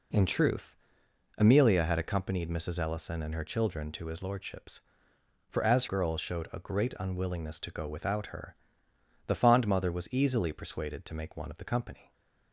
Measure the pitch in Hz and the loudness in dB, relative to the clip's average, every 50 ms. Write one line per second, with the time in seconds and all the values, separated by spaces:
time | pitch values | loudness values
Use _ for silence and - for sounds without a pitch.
0 | _ _ - 104 95 90 - - 156 - - 107 - - _ _ _ _ _ _ | _ _ 2 4 4 4 4 2 2 2 2 0 -8 -14 _ _ _ _ _ _
1 | _ _ _ _ _ _ _ - 107 107 127 147 139 117 95 87 82 85 85 82 | _ _ _ _ _ _ _ 6 8 10 10 10 8 8 6 4 4 2 2 0
2 | 82 - 107 98 92 - 95 90 85 82 85 82 - - 82 85 82 80 80 82 | 0 0 -2 -2 0 0 -2 -2 -2 -2 -2 -2 -2 -2 -2 -2 -2 -2 -2 -4
3 | - - 85 82 78 80 78 82 80 - - 113 113 104 - 82 76 76 76 - | -4 -4 -4 -4 -4 -4 -4 -6 -6 -4 -2 0 0 0 0 -4 -6 -6 -6 -8
4 | 85 80 82 85 92 95 101 98 - - - - _ - - - _ _ _ _ | -8 -8 -6 -6 -6 -6 -6 -8 -8 -10 -14 -12 _ -12 -14 -14 _ _ _ _
5 | _ _ _ _ _ _ _ _ _ _ - - - 110 120 127 - - 98 98 | _ _ _ _ _ _ _ _ _ _ -4 0 2 4 2 2 2 0 0 0
6 | 90 82 80 78 - - 90 85 80 - - 85 - - 95 98 110 123 - - | 0 0 -2 -4 -4 -4 -4 -4 -4 -6 -10 -12 -8 -2 0 0 0 0 -2 -4
7 | 95 95 92 90 92 92 90 85 80 78 78 - - 87 - - 80 76 76 76 | -4 -4 -2 -2 -2 -2 -2 -4 -4 -6 -8 -8 -12 -8 -8 -6 -6 -6 -6 -4
8 | - 95 104 107 104 - - - - - - _ _ _ _ _ _ _ _ _ | -2 -2 -2 -2 -4 -8 -10 -12 -12 -14 -18 _ _ _ _ _ _ _ _ _
9 | _ _ _ _ _ - 101 - - 120 120 131 117 101 98 92 92 90 85 87 | _ _ _ _ _ -4 0 4 6 6 6 6 4 2 0 2 0 0 -2 -4
10 | 85 - - 131 139 135 131 117 90 82 76 - 82 - - - 78 76 73 71 | -6 -4 -2 0 0 0 0 0 0 -2 -4 -6 -10 -8 -6 -6 -6 -6 -6 -8
11 | - - 82 78 80 - - 76 76 73 73 - - - 120 123 - - - - | -8 -8 -6 -6 -6 -6 -8 -8 -8 -8 -10 -12 -6 -2 -2 -2 -2 -6 -14 -14
12 | - _ _ _ _ _ _ _ _ _ | -18 _ _ _ _ _ _ _ _ _